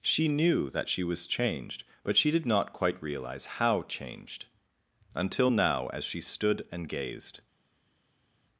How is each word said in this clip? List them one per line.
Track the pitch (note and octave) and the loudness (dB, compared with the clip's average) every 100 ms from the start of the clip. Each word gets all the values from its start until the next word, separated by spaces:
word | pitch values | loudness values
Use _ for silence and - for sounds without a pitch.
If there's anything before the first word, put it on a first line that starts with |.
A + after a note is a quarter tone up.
She | - - D#3+ | 0 2 2
knew | D3 E3+ B2+ C#2 | 4 4 4 2
that | D#2+ - | -2 -2
she | - | 0
was | F2 E2+ - | 0 0 -2
changed | - A#2+ D2+ A1 - - _ | 0 0 0 -6 -12 -14 _
but | - G2+ | 0 2
she | D3+ | 4
did | E3 | 2
not | B2 G#2 - | 4 2 2
quite | - F2+ - | 0 0 0
realize | D2+ C#2+ B1+ C#2 | -4 -4 -6 -8
how | - - A#2+ G2+ | -8 0 2 2
changed, | D#2+ - C2+ G#1 G1+ - - _ _ _ _ _ _ | 0 -8 -8 -12 -14 -16 -16 _ _ _ _ _ _
until | - F#2 - B2+ | -2 0 2 4
now | A2 F2 C#2 B1+ | 4 4 2 -2
as | D2 - | -6 -6
she | F2 | -6
stood | - - G#2+ G2+ - | -6 0 2 0 -2
and | F2 D#2 | -6 -4
gazed. | D2+ C2 A1+ - - _ _ _ _ _ _ _ _ _ _ _ | -4 -4 -8 -12 -16 _ _ _ _ _ _ _ _ _ _ _